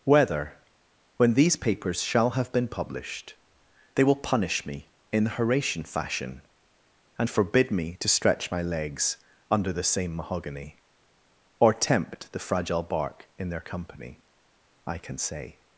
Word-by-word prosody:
Whether, 120 - +4 0.5
when 120 -2 +5
these 150 +5 +7
papers 95 - -1
shall 120 0 +3
have 125 0 -2
been 125 -1 +1
published, 80 - -8 0.6
they 135 - +6
will 140 +1 +6
punish 125 -9 -1
me 75 +3 -11 0.2
in 110 0 +3
the - - 0
Horatian 120 - 0
fashion, 65 -2 -5 0.8
and 115 0 +1
forbid 115 +4 +3
me 85 -3 -3
to - - -4
stretch - - +4
my 90 -1 -2
legs 80 -4 -1 0.3
under 100 -3 +2
the 90 +1 -4
same 90 -2 +1
mahogany, 75 -4 -8 0.8
or - - +8
tempt - - 0
the - - -7
fragile 85 0 -2
bark 85 - -5
in 95 -2 -6
their 85 -1 -6
company, 85 -9 -12 0.6
I - - -5
can 65 - -12
say. - - -5
90 Hz, 145 wpm, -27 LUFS, 80-120 Hz, 0.8 s, or